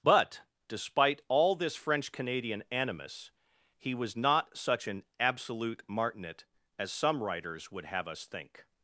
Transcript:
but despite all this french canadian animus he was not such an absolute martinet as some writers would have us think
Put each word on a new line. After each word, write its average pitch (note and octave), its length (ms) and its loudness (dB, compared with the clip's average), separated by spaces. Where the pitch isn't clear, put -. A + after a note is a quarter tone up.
but - 380 6
despite C#3 600 2
all E3 280 6
this E3 200 -2
french D3 360 -2
canadian A#2+ 600 -4
animus G#2+ 600 -6
he C3 180 -6
was A#2 220 -4
not C#3+ 400 2
such - 320 -2
an G2 160 -6
absolute A#2 680 -2
martinet G#2 580 -4
as G2+ 140 -6
some D3+ 300 0
writers E2+ 480 -6
would F#2 160 -10
have F#2 220 -6
us D#2+ 180 -10
think - 400 -14